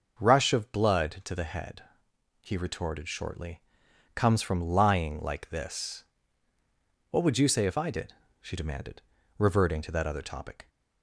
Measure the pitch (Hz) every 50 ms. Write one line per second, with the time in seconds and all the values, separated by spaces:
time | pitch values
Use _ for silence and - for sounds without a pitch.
0 | _ _ _ - 98 110 131 139 131 - - 120 107 _ - 104 110 107 98 87
1 | 78 76 - 98 - - 92 - 85 80 - 80 - - - - - _ _ _
2 | _ _ _ _ _ _ _ _ _ - 107 87 90 87 - - 90 80 78 78
3 | 78 - - - - - - - - 87 87 - _ _ _ _ _ _ _ _
4 | _ _ _ - - 117 113 107 - - 98 87 85 82 87 92 104 104 101 90
5 | 82 76 76 76 76 73 73 - - _ 82 80 65 - - - - - - -
6 | _ _ _ _ _ _ _ _ _ _ _ _ _ _ _ _ _ _ _ _
7 | _ _ - 160 170 170 123 123 143 135 - 120 104 92 - 147 160 170 113 -
8 | - - - _ _ _ _ _ _ - - - 78 78 71 65 - - - -
9 | _ _ _ _ _ _ _ - 104 101 87 101 92 82 80 78 76 - 80 80
10 | 80 78 73 73 - - - 65 - - - - - _ _ _ _ _ _ _